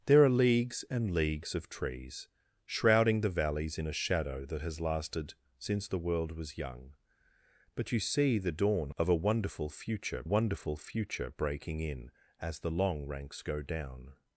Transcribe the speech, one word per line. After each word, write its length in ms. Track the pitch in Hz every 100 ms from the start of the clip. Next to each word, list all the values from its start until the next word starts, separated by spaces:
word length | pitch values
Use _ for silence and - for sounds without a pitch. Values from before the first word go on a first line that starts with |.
There 180 | - 147
are 60 | 139
leagues 540 | 123 123 120 120 - -
and 240 | 127 110
leagues 400 | 85 78 76 -
of 160 | 87 -
trees, 580 | - 69 64 64 - - _ _ _
shrouding 560 | - - 113 110 113 110
the 80 | 104
valleys 480 | 85 76 76 78 -
in 80 |
a 80 | 80
shadow 520 | 76 - 87 71 67
that 160 | 69 73
has 200 | 80 78
lasted 540 | 82 80 76 82 78 - _ _
since 280 | - 104 -
the 120 | 92
world 320 | 85 85 80
was 260 | 80 78 -
young; 380 | 67 62 65 - _ _ _ _ _ _ _
but 160 | - 117
you 80 | 117
see 400 | - 143 143 110
the 120 | 92
dawn 420 | 78 101 98 71 -
of 100 | 82
a 80 |
wonderful 540 | 85 95 113 92 - 78
future 540 | - - 107 - 65
wonderful 540 | 76 101 113 - 80 76
future 540 | - 117 104 - 64
breaking 500 | - 76 73 - 78
in 320 | 78 67 60 _ _ _
as 200 | 85 76
the 120 | 85
long 360 | 82 95 78 71
ranks 340 | 69 71 -
go 200 | - 76
down." 520 | 69 80 69 65 65 67 _